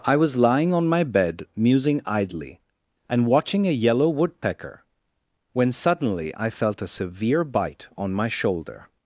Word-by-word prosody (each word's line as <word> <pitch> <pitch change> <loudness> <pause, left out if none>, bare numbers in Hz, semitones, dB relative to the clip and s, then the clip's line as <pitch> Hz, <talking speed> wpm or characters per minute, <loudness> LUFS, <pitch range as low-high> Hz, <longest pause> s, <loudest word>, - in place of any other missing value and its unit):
I 135 - +3
was 150 -2 +2
lying 125 +8 +4
on 170 -1 +2
my 170 +1 +3
bed 95 - 0
musing 135 +6 +2
idly 90 -10 -4 0.5
and 120 -1 +1
watching 175 +10 +3
a 160 -6 +1
yellow 120 +6 +3
woodpecker 165 +2 -3 0.7
when 125 0 +2
suddenly 120 - -1
I 115 +1 -3
felt 110 -3 -3
a 100 - -5
severe 105 - -1
bite 145 -6 -4
on 100 0 -5
my 105 +4 -1
shoulder. 90 -7 -4
120 Hz, 150 wpm, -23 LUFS, 100-150 Hz, 0.7 s, lying